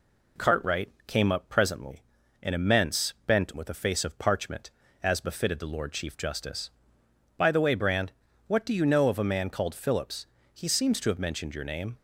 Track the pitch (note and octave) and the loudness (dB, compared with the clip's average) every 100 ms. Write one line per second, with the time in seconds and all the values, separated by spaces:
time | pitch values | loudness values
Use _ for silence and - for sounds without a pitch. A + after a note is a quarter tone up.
0 | _ _ _ - - F#2+ F#2 F2 - _ | _ _ _ 0 2 4 2 -2 -4 _
1 | - A2+ G2+ F#2 _ - G2 F2 C#2 C2+ | -2 4 4 2 _ 2 2 -2 -12 -16
2 | _ _ _ _ G2 F2+ F#2 A2+ E2 - | _ _ _ _ -4 0 4 4 4 -2
3 | - - - G#2+ F2+ D2+ D#2+ F2 G2+ F#2 | -6 -6 2 2 2 -6 -10 -4 -2 -2
4 | E2+ - - G2 - D#2 - _ _ _ | -6 -2 0 0 -4 -12 -14 _ _ _
5 | F#2 F#2 F2 - G#2+ E2 D#2+ D#2 D2 - | -2 -2 -4 -4 -2 -2 -6 -8 -8 -8
6 | D#2 - D2+ - C#2+ - - _ _ _ | -10 -8 -8 -6 -10 -10 -12 _ _ _
7 | _ _ _ _ D#3+ D#3+ D#3 A2+ G2+ F#2 | _ _ _ _ 2 2 2 2 2 0
8 | F#2+ _ _ _ _ G#3+ A3 G#3 D3 D3 | -2 _ _ _ _ -4 -2 2 4 6
9 | C3+ G#2+ G2+ F#2+ F#2 - F2 - - G#2+ | 4 2 0 0 -2 -2 -4 -2 -2 -2
10 | C#2 - - _ _ - E3+ - C4+ A#3 | -2 -12 -16 _ _ -10 -4 0 0 0
11 | A#2 F2+ F2 D#2 D#2 D2 C#2+ D#2 G2+ A#2+ | 0 -2 -4 -4 -8 -8 -6 -6 -6 -8